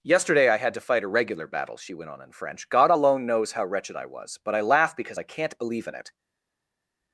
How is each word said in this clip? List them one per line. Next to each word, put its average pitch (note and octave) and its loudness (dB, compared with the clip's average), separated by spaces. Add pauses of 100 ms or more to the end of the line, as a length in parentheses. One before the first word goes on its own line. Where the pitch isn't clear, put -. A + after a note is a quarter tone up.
Yesterday D3 4
I A2 4
had A#2 0
to G#2+ -8
fight A#2 0
a G2+ -6
regular G2+ -2
battle," C2 -8
she - -14
went D#2+ -12
on C#2 -14
in B1+ -20
French. - -12
"God C3 6
alone C#3 2
knows A2+ 0
how G#2+ -4
wretched F#2+ -6
I C2 -10
was. B1+ -14
But G#2 -2
I G#2+ 2
laugh D3 4
because G#2+ -8
I E2 -8
can't - -8
believe A#2 -6
in - -12
it. - -16 (1000)